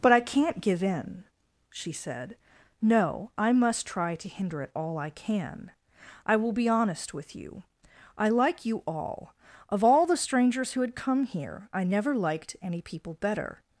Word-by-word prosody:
"But 250 - +8
I 240 - +10
can't 280 +7 +1
give 190 -4 +1
in," 190 0 -3 0.4
she - - -8
said. - - -9 0.5
"No; 220 -1 +3
I 215 +3 +3
must 240 -2 +4
try 170 -2 -3
to 160 +4 -12
hinder 175 -7 -6
it 135 - -9
all 160 +1 -4
I 150 +1 -6
can. 210 +6 -5 0.5
I 215 - +5
will 225 +1 +1
be 235 +1 +1
honest 225 -7 +1
with - - -11
you. - - -14 0.5
I 215 0 +2
like 255 +8 +2
you 225 -3 -2
all; 155 -1 -7 0.3
of 205 +1 -1
all 275 +9 +8
the 350 -1 +3
strangers 255 -1 +2
who 255 - -1
had 250 -1 -2
come 265 0 0
here 195 - -9
I 190 - -2
never 205 +10 +1
liked 155 -7 -2
any 175 -2 -6
people 165 0 -11
better. 205 +5 -4
215 Hz, 180 wpm, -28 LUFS, 180-245 Hz, 0.5 s, I